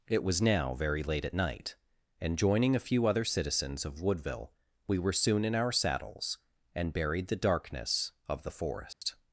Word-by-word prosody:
It 110 - +1
was 95 -2 +2
now 95 - +3
very 75 +3 -1
late 75 -1 -2
at - - -6
night; - - -3 0.4
and 80 0 -2
joining 110 +6 +4
a 125 - +2
few 120 -2 +1
other 115 +2 +3
citizens 70 -11 +1
of 75 +1 -9
Woodville, 95 -5 -3 0.3
we 95 -2 +1
were 95 +2 0
soon 105 +2 +5
in 110 +1 0
our 120 +2 +1
saddles 125 - 0 0.4
and 85 -2 -3
buried 85 +2 -2
the - - -1
darkness - - 0
of - - -5
the - - -7
forest. - - -5
95 Hz, 180 wpm, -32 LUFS, 80-110 Hz, 0.4 s, soon